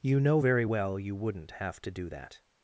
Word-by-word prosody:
"You 135 Hz, 0 st, +3 dB
know 145 Hz, +3 st, +5 dB
very 125 Hz, -5 st, +5 dB
well 100 Hz, -4 st, -1 dB
you 100 Hz, 0 st, -6 dB
wouldn't 100 Hz, -6 st, -6 dB
have -, -, -7 dB
to -, -, -7 dB
do 90 Hz, -2 st, -9 dB
that. 70 Hz, -3 st, -14 dB
100 Hz, 230 wpm, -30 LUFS, 95-125 Hz, -, know